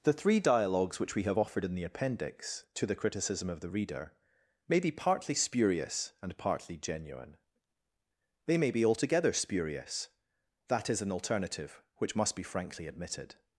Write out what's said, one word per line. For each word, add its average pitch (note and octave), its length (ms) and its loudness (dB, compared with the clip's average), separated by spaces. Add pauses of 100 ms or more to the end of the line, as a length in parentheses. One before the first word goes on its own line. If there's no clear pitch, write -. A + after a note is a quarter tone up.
The D3+ 100 6
three G#3+ 260 4
dialogues F#2+ 600 4
which - 140 -2
we G#2 100 0
have G2 160 2
offered G#2 280 0
in F2+ 100 -2
the F2+ 80 -2
Appendix - 920 -6
to - 120 0
the G2+ 80 0
criticism F#2+ 540 -2
of E2+ 100 -6
the F2 100 -8
reader F2 460 -4 (540)
may E3+ 140 4
be F3 100 0
partly F#3 440 0
spurious G2 760 2 (100)
and F2+ 160 -8
partly F2 400 -4
genuine; D2+ 600 -8 (1080)
they E3 120 4
may D3 140 4
be A2+ 140 4
altogether C3 460 4
spurious; - 800 -4 (580)
that A#2 220 0
is G#2+ 120 0
an G2 120 -2
alternative G2 680 -4 (140)
which - 220 -4
must F#2 180 0
be F2+ 80 -6
frankly E2+ 460 -6
admitted. C#2+ 480 -10 (220)